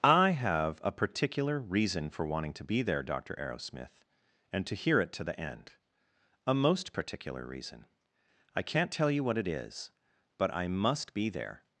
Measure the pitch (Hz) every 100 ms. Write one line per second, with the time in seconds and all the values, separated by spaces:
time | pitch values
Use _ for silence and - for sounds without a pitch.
0 | 139 165 190 160 117 80 78 80 101 -
1 | 101 - 139 - 139 147 110 95 107 87
2 | 76 - 78 78 78 - 73 117 110 73
3 | 65 65 - - 69 60 - 64 62 _
4 | _ _ _ _ _ 95 90 101 - 139
5 | 85 - 80 - 78 57 - - _ _
6 | _ _ _ _ - 135 143 190 - -
7 | - - - 65 64 65 - 60 - _
8 | _ _ _ _ _ - - 156 170 -
9 | 151 147 127 113 92 73 55 - - _
10 | _ _ _ - 95 87 90 92 110 147
11 | - 104 107 90 78 - _ _